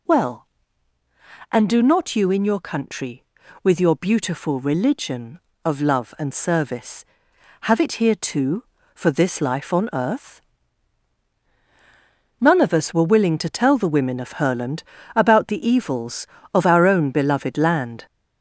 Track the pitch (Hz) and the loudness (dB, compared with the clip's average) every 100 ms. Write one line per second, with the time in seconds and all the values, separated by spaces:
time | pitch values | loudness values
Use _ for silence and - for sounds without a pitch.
0 | - 311 131 120 _ _ _ _ _ _ | 2 2 2 -6 _ _ _ _ _ _
1 | _ _ - - - 226 208 233 247 359 | _ _ -20 -20 -2 0 2 4 4 2
2 | - 220 190 196 202 202 - 151 127 - | 0 -2 0 0 -2 -4 -6 -8 -8 -10
3 | 131 120 _ _ - - 190 175 180 156 | -12 -12 _ _ -20 -2 0 2 2 2
4 | 180 220 - 165 160 135 139 160 247 277 | 0 -2 -2 -6 -4 -4 -2 0 0 -2
5 | - 123 117 156 _ _ 165 143 147 131 | -6 -10 -10 -18 _ _ -6 -2 0 0
6 | 113 - 143 - - 170 139 120 - - | -2 -8 -8 -6 -2 -2 -2 -8 -12 -20
7 | _ _ _ _ _ _ - 220 330 - | _ _ _ _ _ _ -2 0 0 0
8 | 226 208 - 151 131 196 _ _ _ _ | 0 0 -4 -2 -2 -4 _ _ _ _
9 | 170 143 185 - 139 131 - 180 220 131 | 0 2 -2 0 -4 -4 -2 -2 -2 -4
10 | 127 240 - - _ _ _ _ _ _ | -4 -6 -10 -20 _ _ _ _ _ _
11 | _ _ _ _ _ _ _ _ _ _ | _ _ _ _ _ _ _ _ _ _
12 | _ _ _ _ 269 370 233 160 - 170 | _ _ _ _ 4 6 4 2 0 0
13 | 165 220 185 156 170 - 262 277 180 147 | 2 4 2 0 -4 0 2 2 2 0
14 | 131 127 123 - 143 123 123 156 _ - | -2 -4 -8 -4 -2 -2 -4 -8 _ -20
15 | - 233 214 220 - 208 233 254 - 127 | -4 0 4 4 2 -4 0 0 -2 -6
16 | 117 - - - - 185 175 170 180 190 | -6 -12 -16 -20 -2 0 4 4 4 2
17 | 143 147 139 139 139 131 160 165 120 113 | 0 0 0 -2 -2 0 0 0 -4 -12
18 | - _ _ _ | -18 _ _ _